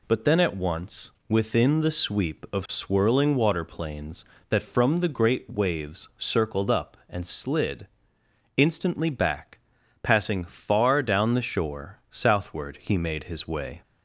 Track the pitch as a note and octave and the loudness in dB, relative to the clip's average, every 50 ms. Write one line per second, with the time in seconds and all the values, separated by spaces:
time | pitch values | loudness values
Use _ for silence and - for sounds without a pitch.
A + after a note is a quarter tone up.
0 | _ - A#2 A2 - D3 D#3+ F3 F3 - - G2 F2+ F2+ E2 E2 F2+ G2 - - | _ 0 -2 2 2 2 4 4 2 0 0 -2 -2 -2 -2 -2 -6 -8 -12 -14
1 | - - _ _ _ _ A2 A2+ G#2+ - - A#2 A#2 C3+ D3+ D#3+ D#3 D#3+ D3+ - | -14 -18 _ _ _ _ 2 2 2 2 2 4 4 4 4 2 2 0 0 0
2 | - - G#2 G#2 F#2 D#2+ D2+ _ - - - G2 F#2 - - - - - G2 G2 | -2 0 0 0 0 0 -2 _ -12 -6 -6 -6 -4 -4 -6 -8 -2 0 2 4
3 | G2 A2 B2 C3+ C#3+ D3 D3 C3 A2+ G#2 F#2 F2 D#2+ - - - E2+ D#2 D2+ D2 | 4 4 4 4 2 2 2 2 2 2 2 0 -4 -6 -8 -8 -6 -6 -6 -8
4 | D2 D#2 D#2+ - - _ - - _ _ A2+ G#2 - - - B2 A#2+ C3+ D#3+ F3 | -10 -10 -12 -12 -16 _ -20 -20 _ _ -2 -2 -2 0 0 2 2 2 2 0
5 | F3 E3+ C3+ - A2+ A2+ B2+ - - - - G2+ G2+ F#2 E2+ D#2+ D2 D2+ D#2+ - | -2 -2 0 2 2 2 2 0 -4 -6 -2 0 0 0 0 -2 -6 -8 -10 -14
6 | - - _ _ - - - A#2 A2 A2 - F#2+ G2 G2+ A#2+ F2+ D#2 - - _ | -16 -16 _ _ -6 0 0 0 0 2 0 -2 0 0 0 -2 -2 -6 -16 _
7 | _ _ - F2+ F2 - - - - A#2+ D3 E3 A#2+ D2+ C#2 A#1+ - _ _ _ | _ _ -8 -8 -6 -4 -6 -6 -4 -2 -2 -2 -2 -2 -4 -10 -14 _ _ _
8 | _ _ _ _ _ _ _ _ _ _ _ - C#3 E3 D#3+ - - F3+ D#3+ - | _ _ _ _ _ _ _ _ _ _ _ 4 4 4 2 0 -2 -2 -2 0
9 | D#3+ E3 C3+ - F#2 D#2+ D2 D2 - _ - _ _ _ _ _ _ _ _ _ | -2 -2 0 0 0 0 0 -4 -10 _ -20 _ _ _ _ _ _ _ _ _
10 | - - A#2 A2 - - G#2 F#2 F2 - - - - - G#2 G#2+ A#2 B2+ C#3 D3 | 2 2 4 4 4 0 -4 -4 -4 -8 -14 -20 -2 0 2 2 4 2 2 0
11 | C3 A2 G2 G2 G#2+ A2+ A#2+ B2 A2+ - - F#2+ E2 D2+ C#2+ C#2+ D2 F2+ - _ | 0 0 0 2 2 2 0 0 -2 -2 -2 -2 -2 -2 -6 -10 -12 -14 -18 _
12 | _ _ - - - A#2 G#2+ G2+ F#2 - - D#2 D2 C#2+ C#2+ - - - G#2 F2+ | _ _ -8 0 2 2 2 2 0 -6 -8 -8 -8 -8 -12 -14 -2 -2 0 0
13 | E2+ E2 D#2+ D2+ - - E2+ - - - D#2+ D2+ C#2 B1+ B1+ - _ _ _ _ | 0 -2 -4 -6 -6 -8 -8 -8 -6 -4 -6 -4 -4 -8 -10 -14 _ _ _ _